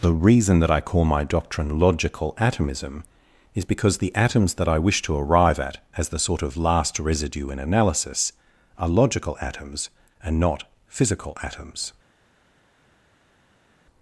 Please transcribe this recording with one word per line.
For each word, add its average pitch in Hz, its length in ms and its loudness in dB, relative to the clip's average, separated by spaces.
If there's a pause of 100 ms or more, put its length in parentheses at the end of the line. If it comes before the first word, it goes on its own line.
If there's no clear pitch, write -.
The 87 120 4
reason 95 480 6
that 80 100 2
I 76 100 2
call 85 240 2
my 73 180 2
doctrine 76 560 -4
logical 82 600 0
atomism 76 640 -2 (500)
is 92 120 -4
because - 340 0
the 95 160 -2
atoms 107 400 2
that 87 120 -2
I 80 120 2
wish 95 240 0
to 80 120 -2
arrive 78 440 4
at 67 180 -6 (180)
as 82 140 -4
the - 80 -8
sort 80 240 -2
of 69 160 -6
last 82 420 0
residue 73 520 -4
in 67 80 -8
analysis 80 760 0 (460)
are 85 100 -2
logical 92 500 0
atoms 71 520 -10 (320)
and 80 160 -2
not 82 240 0 (240)
physical - 560 -4
atoms. - 500 -12 (2000)